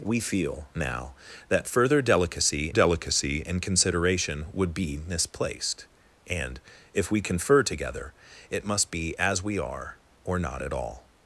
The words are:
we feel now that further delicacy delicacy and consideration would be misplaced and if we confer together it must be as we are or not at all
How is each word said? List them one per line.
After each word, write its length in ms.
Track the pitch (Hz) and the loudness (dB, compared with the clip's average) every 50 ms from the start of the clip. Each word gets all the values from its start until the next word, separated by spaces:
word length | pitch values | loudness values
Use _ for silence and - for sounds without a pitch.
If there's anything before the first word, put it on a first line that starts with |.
| - | 0
we 160 | 98 117 117 | 0 0 0
feel 480 | 107 - 104 98 82 69 69 - 73 - _ | 0 0 0 0 0 -2 -4 -6 -10 -10 _
now 400 | 85 73 64 60 62 62 64 - - - - - - - _ | -4 -4 -4 -4 -6 -8 -10 -14 -18 -20 -20 -20 -20 -2 _
that 180 | 95 87 - | 2 2 2
further 340 | - - 123 120 131 147 147 | 2 4 4 6 6 6 4
delicacy 720 | 127 113 101 87 90 85 - - - - - 73 76 80 | 6 6 6 6 6 2 0 0 0 0 2 0 -2 2
delicacy 720 | - 113 90 85 85 80 - - 80 - - 69 71 76 - | 4 6 6 6 6 2 0 -2 -2 0 0 0 -2 -2 -2
and 160 | - 87 90 | -2 -2 -2
consideration 840 | - - 95 90 - 95 85 87 85 92 95 90 - - 73 73 80 85 | 0 2 2 4 4 4 2 4 4 2 2 2 0 -4 -4 -6 -8 -8
would 220 | - 95 98 87 80 | -2 -2 -2 -2 0
be 240 | 95 95 76 71 73 | -4 -4 -4 -4 -6
misplaced 880 | 78 85 87 85 - - - - - 67 - - - - - - - _ _ _ _ _ _ _ _ | -6 -6 -2 -2 -2 -4 -2 -6 -6 -6 -4 -6 -6 -6 -6 -8 -12 _ _ _ _ _ _ _ _
and 340 | - 92 85 67 64 62 62 _ - - - - _ - | -6 -6 -4 -4 -6 -8 -12 _ -20 -20 -20 -20 _ -2
if 180 | 101 92 - | -2 0 2
we 80 | 107 107 | 0 0
confer 420 | 95 - 92 87 - - 143 143 | 0 0 -2 -2 4 6 6 6
together 520 | 127 - 90 - 67 62 - 69 - - - _ - - - - - - | 6 2 -4 -4 -6 -6 -6 -8 -10 -12 -16 _ -20 -20 -20 -20 -10 -6
it 140 | - 98 - | -6 -6 -2
must 260 | 101 104 101 - - | -2 0 0 0 -2
be 240 | - 85 80 82 - - | -2 -4 -4 -4 -2 -2
as 240 | 90 98 98 92 | 0 0 0 -2
we 160 | 95 104 104 90 | -2 -2 -2 -2
are 400 | 69 62 67 67 62 - - _ _ _ _ _ _ | -4 -4 -6 -8 -10 -12 -14 _ _ _ _ _ _
or 140 | - 90 90 | -4 -2 -2
not 240 | 85 65 67 65 | -2 -4 -6 -6
at 100 | 65 71 | -6 -4
all 380 | 71 64 60 57 - - _ _ _ _ _ | -4 -4 -6 -6 -10 -14 _ _ _ _ _